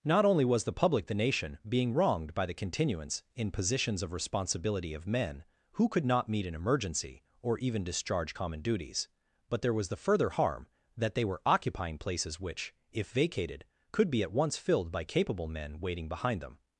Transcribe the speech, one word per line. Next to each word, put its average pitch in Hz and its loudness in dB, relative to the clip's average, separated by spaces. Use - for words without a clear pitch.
Not 180 4
only 185 6
was 123 4
the 101 -2
public 151 4
the - -4
nation 104 0
being 123 2
wronged 117 2
by 95 0
the 87 -6
continuance 90 -2
in 107 -2
positions 104 0
of 87 -4
responsibility 90 -2
of 78 -12
men 95 -2
who 226 2
could - 0
not 123 2
meet 107 0
an 82 -6
emergency, 87 -2
or 120 0
even 110 0
discharge 85 -2
common 80 -4
duties, 90 -2
but 120 -2
there 120 2
was 104 0
the - -2
further 180 2
harm 73 0
that 110 0
they 120 2
were 92 -2
occupying 90 0
places 85 -4
which, 90 -8
if 107 -4
vacated, 101 -2
could 214 2
be 120 2
at 90 -2
once 147 0
filled 98 0
by 82 -4
capable 101 -2
men 78 -6
waiting 85 -4
behind 92 -2
them. 64 -14